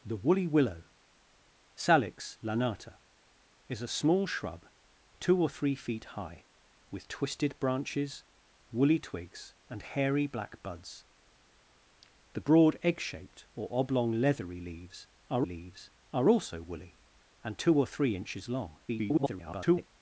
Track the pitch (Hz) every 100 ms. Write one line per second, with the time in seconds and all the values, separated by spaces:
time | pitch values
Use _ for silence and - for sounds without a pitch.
0 | 110 107 117 190 175 151 123 82 - _
1 | _ _ _ _ _ _ _ - - 160
2 | 101 - - - 110 113 123 101 - -
3 | _ _ _ _ _ _ - 107 117 -
4 | 147 185 185 - 95 85 - _ _ _
5 | _ _ - 180 156 - 143 135 - 110
6 | - - 85 78 _ _ _ _ _ 98
7 | - - 135 - 143 - 131 131 139 143
8 | 143 - _ _ _ _ _ 113 139 160
9 | - 87 87 - - _ _ 110 - 139
10 | 139 143 147 120 101 - 98 87 87 -
11 | - _ _ _ _ _ _ _ _ _
12 | - _ _ - 117 160 160 160 175 170
13 | - 80 87 - - - 107 123 131 127
14 | 117 113 135 139 90 87 87 85 87 -
15 | - _ _ 127 90 87 90 - - _
16 | _ 135 143 233 - 82 85 80 87 _
17 | _ _ _ _ 110 101 175 151 123 -
18 | 139 92 101 98 92 127 92 - - 113
19 | 104 - 139 95 82 95 90 175 - _